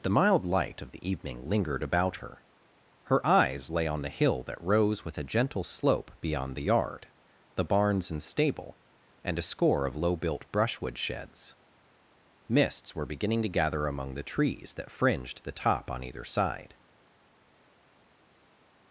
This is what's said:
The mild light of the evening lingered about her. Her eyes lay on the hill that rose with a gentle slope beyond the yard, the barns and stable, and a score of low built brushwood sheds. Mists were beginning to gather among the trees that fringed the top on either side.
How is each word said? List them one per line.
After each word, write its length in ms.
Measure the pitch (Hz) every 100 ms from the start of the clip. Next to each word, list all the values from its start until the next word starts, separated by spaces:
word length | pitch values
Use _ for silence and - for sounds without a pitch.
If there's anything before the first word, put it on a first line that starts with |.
The 60 | 95
mild 360 | 110 196 185
light 360 | 90 92 62 -
of 120 | 71
the 160 | - 92
evening 380 | 90 71 62 71
lingered 360 | 104 78 67
about 340 | 71 87 92 -
her. 260 | - - _ _ _ _ _ _
Her 220 | - 131
eyes 440 | 147 190 82 69 -
lay 160 | 82
on 160 | 80 76
the 80 | 71
hill 320 | - 147 69
that 180 | - -
rose 440 | 87 107 104 107
with 140 | 82 -
a 40 |
gentle 400 | 71 110 135 98
slope 480 | 87 - 143 78 - -
beyond 340 | 80 73 67
the 80 | 67
yard, 440 | 76 113 67 - - _ _ _ _
the 120 | -
barns 440 | 85 101 104 98 -
and 140 | 78
stable, 560 | - - 151 - - - _ _ _ _
and 140 | - 82
a 100 | -
score 380 | - 170 85
of 100 | 69
low 200 | 67 85
built 360 | 85 85 73 -
brushwood 460 | 104 117 - 64 62
sheds. 560 | - - - - - - _ _ _ _ _ _ _ _ -
Mists 460 | 127 120 - -
were 100 | 80
beginning 380 | 73 73 104 113
to 60 | 110
gather 360 | 90 78 76
among 300 | 73 69 67
the 80 | 67
trees 500 | - - 147 76 -
that 140 | - -
fringed 540 | - 131 82 64 -
the 80 | -
top 400 | - 117 80 -
on 120 | 64
either 200 | 64 62
side. 540 | 58 - 92 50 - - _ _ _ _ _ _ _ _ _ _ _ _ _ _ _ _ _ _ _ _ _